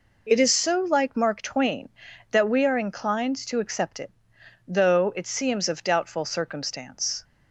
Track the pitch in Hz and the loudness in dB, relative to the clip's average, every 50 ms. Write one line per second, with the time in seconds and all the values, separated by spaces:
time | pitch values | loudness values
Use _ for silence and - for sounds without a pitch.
0 | _ _ _ _ _ 220 233 226 262 254 - - - 330 349 370 381 349 311 277 | _ _ _ _ _ 2 4 4 6 4 2 0 0 0 0 0 2 2 2 2
1 | 269 262 _ 226 233 226 214 - - - - 269 269 233 156 - - - _ - | 2 0 _ 0 0 0 0 -2 -10 -4 0 0 0 0 0 -4 -10 -16 _ -20
2 | - - - - - _ - 220 208 214 240 262 277 277 262 247 220 202 - - | -20 -20 -20 -20 -12 _ 2 2 4 4 2 2 2 2 2 0 -2 -4 -6 -4
3 | - 214 208 220 240 254 269 - - - 247 240 208 - - - 180 - _ - | -2 -2 -2 0 -2 -2 -4 -4 -6 -4 -4 -4 -4 -4 -4 -4 -4 -4 _ -14
4 | 135 - _ _ _ _ _ _ - - - _ _ - 180 196 190 185 180 175 | -14 -14 _ _ _ _ _ _ -20 -20 -20 _ _ -2 2 4 4 6 4 4
5 | 180 202 196 185 180 - - - 269 262 240 208 185 180 160 - _ 185 175 170 | 2 0 -2 -6 -8 -8 -8 -4 -2 -2 -2 -2 -2 -4 -4 -4 _ 0 0 0
6 | - - - 165 156 - - 175 165 - - 147 139 - - 139 127 131 135 - | 0 -2 -6 -6 -6 -4 -4 -6 -6 -6 -6 -8 -8 -8 -10 -10 -14 -16 -10 -6
7 | - - - - - _ _ _ _ _ | -6 -6 -6 -8 -12 _ _ _ _ _